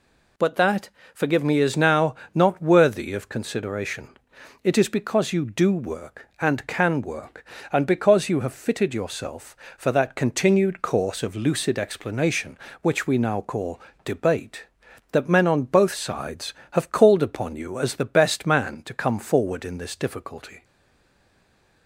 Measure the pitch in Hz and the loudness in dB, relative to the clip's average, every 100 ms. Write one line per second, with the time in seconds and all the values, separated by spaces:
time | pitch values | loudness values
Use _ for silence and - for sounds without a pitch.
0 | _ _ _ _ 160 165 185 202 - _ | _ _ _ _ -2 2 0 0 -6 _
1 | - - 143 165 147 147 143 151 160 151 | -20 -6 0 0 2 2 2 4 4 4
2 | 156 - - 160 185 185 156 175 156 101 | 0 -4 -6 2 2 2 4 6 6 2
3 | 85 98 - 120 - 113 101 101 98 - | -6 -8 -6 -8 -6 -6 -6 -6 -6 -10
4 | 69 _ _ - - - 190 196 190 208 | -14 _ _ -20 -20 -4 0 2 2 0
5 | - 220 175 175 131 104 185 185 104 80 | 0 -2 0 -2 -4 2 2 2 -4 -10
6 | 78 - - _ 160 135 - - 175 151 | -12 -20 -20 _ -2 -2 -6 -2 0 0
7 | 90 76 - - - - - 143 139 175 | -4 -10 -14 -20 -20 -20 -4 -2 0 2
8 | 202 208 - 156 127 - - 226 185 117 | 6 4 4 -2 -2 -4 -6 -2 -2 -4
9 | 92 - 92 78 - - - - 135 131 | -8 -8 -10 -12 -20 -20 -20 -4 0 0
10 | 131 - 127 - 190 196 190 185 - 113 | 0 0 -2 2 4 4 2 -2 -2 0
11 | 95 - 110 104 127 156 - 117 101 - | 0 -4 -8 -2 -2 -2 -2 -4 -6 -8
12 | 107 113 160 - - - - - 170 - | -8 -2 -2 -2 -8 -16 -20 -4 -4 -2
13 | - 127 117 104 - 113 90 82 - _ | -2 0 0 -2 -6 -6 -6 -10 -18 _
14 | - 95 165 147 - - - _ _ - | -10 -2 0 0 -6 -20 -20 _ _ -20
15 | _ 151 135 180 175 156 127 180 202 - | _ -2 2 2 4 0 4 4 4 0
16 | - 82 73 78 - - - - - - | -8 -8 -8 -10 -14 -16 -4 -4 -2 4
17 | 214 196 131 - 90 76 85 101 135 - | 6 6 0 -4 -8 -8 -8 -4 -4 -4
18 | 123 165 151 - 160 151 98 76 - - | 0 2 2 0 0 0 0 -10 -12 -4
19 | 135 110 - 143 98 90 90 87 87 - | -2 -2 0 0 0 -6 -8 -10 -12 -8
20 | - - - 80 - - _ _ _ _ | -8 -8 -14 -16 -18 -20 _ _ _ _
21 | _ _ _ _ _ _ _ _ | _ _ _ _ _ _ _ _